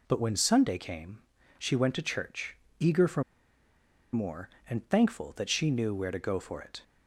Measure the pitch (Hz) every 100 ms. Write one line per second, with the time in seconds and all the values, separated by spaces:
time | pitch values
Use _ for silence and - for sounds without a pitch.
0 | _ 117 113 104 - 247 254 90 - 82
1 | 82 107 _ _ _ _ - 127 131 -
2 | - - - - - - _ _ 160 165
3 | 175 - - _ _ _ _ _ _ _
4 | _ 117 95 80 92 - - 117 - 202
5 | 233 - 71 - 101 - 156 123 110 98
6 | 92 90 104 95 - 85 - - _ _